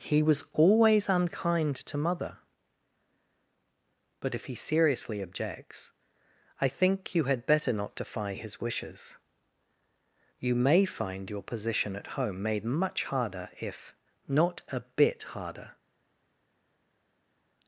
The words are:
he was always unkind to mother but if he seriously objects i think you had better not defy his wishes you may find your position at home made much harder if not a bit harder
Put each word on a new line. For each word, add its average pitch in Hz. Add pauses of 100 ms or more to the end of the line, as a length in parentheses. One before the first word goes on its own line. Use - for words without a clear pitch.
he 151
was 151
always 214
unkind 170
to -
mother 147 (1800)
but 131
if 120
he 127
seriously 139
objects - (680)
i 139
think 190
you 160
had 123
better 151
not 104
defy 104
his 104
wishes - (1200)
you 123
may 143
find 95
your 101
position 110
at 101 (100)
home 101
made 104
much 160
harder 101 (100)
if - (340)
not 165
a 127
bit -
harder 92 (2000)